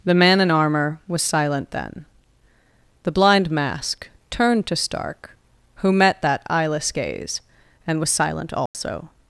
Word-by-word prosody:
The 175 -1 +3
man 180 +2 +7
in 190 - +3
armor 155 -1 +1
was 170 -3 -1
silent 145 -3 -1
then, - - -9 1.0
the 175 - -2
blind 195 -1 +5
mask 145 -2 -3 0.2
turned 235 -3 +2
to 170 - -2
Stark, - - -5 0.5
who 190 -1 +3
met 190 0 +4
that 140 - 0
eyeless 155 -2 -1
gaze - - -6 0.5
and 160 -1 -1
was 160 -1 0
silent 80 - -1
also. - - -6
165 Hz, 140 wpm, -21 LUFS, 150-190 Hz, 1.0 s, man